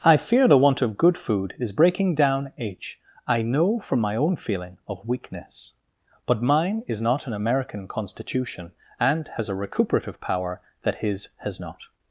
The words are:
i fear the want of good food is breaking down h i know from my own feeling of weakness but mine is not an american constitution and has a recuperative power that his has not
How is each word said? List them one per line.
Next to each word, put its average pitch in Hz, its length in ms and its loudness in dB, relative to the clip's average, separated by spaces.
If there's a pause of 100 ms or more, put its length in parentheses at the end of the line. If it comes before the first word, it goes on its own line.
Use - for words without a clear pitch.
i 220 140 8
fear 254 300 4
the 151 100 8
want 135 240 4
of 110 160 0
good 175 180 6
food 98 440 -2
is 117 120 -4
breaking 175 440 2
down 139 420 0
h - 420 -8 (280)
i 117 160 0
know 160 360 2
from 135 200 -2
my 107 160 0
own 156 200 0
feeling 92 520 -6
of 101 200 -8
weakness - 680 -6 (520)
but 110 160 0
mine 165 460 0
is 110 160 -4
not 123 240 0
an 123 60 -6
american 107 540 -2
constitution 104 840 -6 (280)
and 147 380 0
has 107 100 -2
a 98 60 -4
recuperative 101 680 -2
power 92 400 -4 (220)
that 104 140 0
his 101 340 -2 (120)
has 98 180 -4
not 85 220 -10 (280)